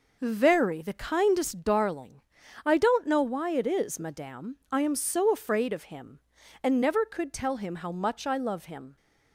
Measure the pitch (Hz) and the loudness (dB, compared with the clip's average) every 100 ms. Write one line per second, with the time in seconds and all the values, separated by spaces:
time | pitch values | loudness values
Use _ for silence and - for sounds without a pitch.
0 | _ _ 240 214 277 349 214 160 165 - | _ _ -4 4 6 6 4 0 -8 -10
1 | - 320 415 359 320 180 185 214 208 147 | -4 2 4 4 0 -4 0 2 0 -4
2 | 127 139 _ _ - - 302 311 440 494 | -14 -20 _ _ -20 -6 2 4 6 4
3 | 294 302 254 262 339 311 233 381 - - | 4 2 2 -2 -2 0 0 0 -2 -4
4 | 165 151 139 127 190 277 _ 262 294 277 | -8 -8 -12 -12 -12 -14 _ -2 0 -2
5 | - 339 415 381 - 214 247 180 - 147 | -2 0 2 0 0 -2 0 -4 -8 -16
6 | 117 147 _ _ - - 262 262 254 392 | -16 -20 _ _ -20 -4 0 2 4 2
7 | 440 - 330 - 262 262 196 170 180 180 | 0 -4 -6 -4 -4 -4 -6 -6 -8 -4
8 | 202 240 277 269 247 185 - 147 135 139 | -4 -4 -4 -2 -2 -6 -8 -14 -16 _
9 | _ _ _ | _ _ _